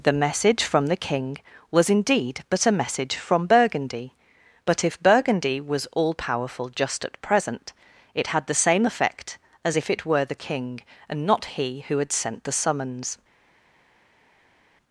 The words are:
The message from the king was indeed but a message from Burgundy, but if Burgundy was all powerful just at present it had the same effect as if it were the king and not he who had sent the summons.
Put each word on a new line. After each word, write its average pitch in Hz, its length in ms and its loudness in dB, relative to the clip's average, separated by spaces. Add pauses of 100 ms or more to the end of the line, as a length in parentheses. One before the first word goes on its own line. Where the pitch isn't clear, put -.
The 143 200 2
message 202 400 2
from 143 240 2
the 170 100 0
king 135 400 -4 (320)
was 165 180 4
indeed 202 640 2
but - 160 0
a 233 60 4
message 139 440 -2
from 170 300 0
Burgundy, 147 720 2 (500)
but 170 200 2
if - 160 -2
Burgundy 190 580 4
was 147 280 -4
all 160 260 0
powerful 127 560 -4
just - 340 -4
at - 180 -10
present - 520 -2 (420)
it 143 120 -2
had 151 200 -2
the 151 80 -2
same 180 300 4
effect - 540 -4 (260)
as 160 120 0
if 151 140 0
it - 160 -2
were 147 220 2
the - 160 -10
king 123 380 -8 (280)
and 151 160 -4
not - 320 -2
he 135 300 -6
who 143 120 -2
had 143 120 -2
sent 113 320 -6
the 139 100 -6
summons. 131 680 -4 (1700)